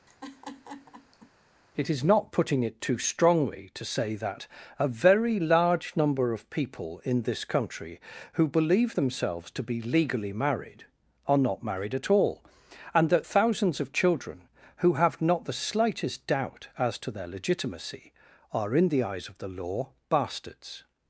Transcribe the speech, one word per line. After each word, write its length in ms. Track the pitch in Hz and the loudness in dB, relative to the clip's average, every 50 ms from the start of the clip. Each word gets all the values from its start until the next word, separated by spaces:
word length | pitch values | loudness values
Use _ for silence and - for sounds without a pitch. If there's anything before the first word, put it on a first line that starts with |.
| _ _ _ _ 269 269 - - - - 277 - _ - 285 285 - - - - _ _ _ _ - _ _ _ _ _ _ _ _ _ _ | _ _ _ _ -18 -18 -18 -16 -16 -16 -16 -16 _ -16 -16 -16 -16 -20 -20 -20 _ _ _ _ -20 _ _ _ _ _ _ _ _ _ _
It 140 | - 139 - | -4 -2 -2
is 120 | 156 127 | -2 0
not 300 | 127 170 208 214 - - | 4 4 4 4 2 0
putting 320 | - - 165 - 151 131 120 | 0 0 0 2 0 0 0
it 160 | 113 - _ | -2 -4 _
too 180 | - - 127 107 | -2 -2 -2 -2
strongly 720 | - - - - 175 170 175 165 143 98 - - 90 95 _ | -2 -6 0 4 4 6 6 4 2 -2 -4 -10 -16 -16 _
to 100 | - 110 | -10 -8
say 320 | - - - 117 107 110 | -4 -4 -2 -2 -2 -4
that 320 | 101 110 101 98 - - - - - - - - - | -4 -6 -6 -6 -8 -14 -18 -18 -20 -20 -20 -4 -2
a 80 | 143 139 | -2 -2
very 500 | 120 113 170 180 196 214 226 233 226 202 | -2 4 6 6 6 6 4 0 0 0
large 560 | 165 156 165 165 175 175 175 165 - - - | 2 4 4 4 6 4 2 0 -2 -4 0
number 380 | 165 151 147 139 135 123 120 | 2 2 2 2 2 0 0
of 160 | 113 107 - _ | 0 -4 -8 _
people 520 | - 160 135 - - - 92 80 82 - - | -4 -4 -4 -4 -6 -10 -10 -10 -10 -8 -4
in 180 | 135 127 123 | 0 0 0
this 220 | 117 123 107 - - | 0 0 -4 -4 -4
country 560 | - - 131 117 92 - - 82 82 85 - - - - - - - _ | -2 0 0 0 -2 -6 -12 -12 -12 -14 -14 -16 -18 -18 -18 -18 -8 _
who 140 | - 160 147 | 0 0 2
believe 480 | - 165 160 156 180 226 240 233 - | 2 0 2 4 4 2 2 0 0
themselves 560 | - 143 127 - - - 104 85 87 85 - | 0 0 0 0 -2 -2 -2 -4 -6 -10 -8
to 120 | _ - 117 | _ -8 -4
be 180 | 110 120 117 | -4 -4 -4
legally 520 | 110 117 135 165 160 123 - 113 104 101 98 | -2 2 2 2 2 2 -2 -4 -4 -4 -4
married 520 | 110 135 147 131 87 73 - - - - _ _ _ _ _ _ _ _ | -2 0 0 0 -2 -4 -12 -16 -20 -20 _ _ _ _ _ _ _ _
are 120 | - 139 | 2 4
not 260 | 143 135 117 95 - - | 4 4 2 0 -2 -4
married 320 | 104 95 92 101 107 123 | -6 -4 -4 -4 -4 -4
at 160 | 131 - - | -4 2 4
all, 320 | 196 208 170 107 78 - _ - _ _ _ _ - - - - - | 4 4 4 2 0 -6 _ -20 _ _ _ _ -20 -20 -20 2 2
and 160 | 165 165 151 | 4 4 6
that 160 | 175 160 | 4 2
thousands 560 | 156 - - 202 214 233 220 - 208 180 147 - | 2 2 2 4 4 4 2 2 0 0 0 0
of 140 | 139 - | -6 -4
children 560 | - - - 180 170 143 - - 76 87 - _ _ _ - - _ - | -2 2 2 2 2 2 -4 -10 -14 -14 -18 _ _ _ -20 -20 _ 2
who 160 | - 175 156 | 2 4 4
have 260 | 131 170 160 - - | 4 2 2 2 0
not 240 | 160 160 175 165 - | 2 2 2 2 0
the 80 | - | -6
slightest 760 | 123 - - - - 214 226 226 - - - 131 - - _ | -6 -6 -6 -4 0 0 0 0 0 -2 -6 -6 -6 -8 _
doubt 420 | - 151 135 127 90 - - - - _ | -2 -2 -2 -2 -4 -8 -14 -20 -20 _
as 220 | - 127 120 110 - | -2 -2 -2 -2 -4
to 120 | - 131 | -8 -8
their 180 | 101 104 90 87 | -8 -8 -10 -8
legitimacy 840 | 92 95 - - 175 - - 120 90 80 - - - - - - _ _ _ - - _ _ _ | -10 -6 -2 -2 -2 0 -2 -6 -6 -8 -10 -12 -12 -14 -18 -20 _ _ _ -20 -20 _ _ _
are 220 | - 120 107 104 117 | -4 -4 -2 2 2
in 140 | 160 185 180 | 2 4 4
the 160 | 156 131 120 | 2 0 0
eyes 240 | 101 98 92 87 - | 0 -4 -8 -10 -12
of 100 | 98 _ | -14 _
the 100 | 101 98 | -12 -10
law 420 | 92 90 90 87 95 113 135 - _ _ _ _ | -8 -8 -6 -4 -4 -6 -6 -8 _ _ _ _
bastards. 720 | 160 147 127 - - - - - - _ - - - - - _ _ _ _ | 0 0 2 -2 -6 -12 -12 -14 -16 _ -16 -16 -16 -16 -18 _ _ _ _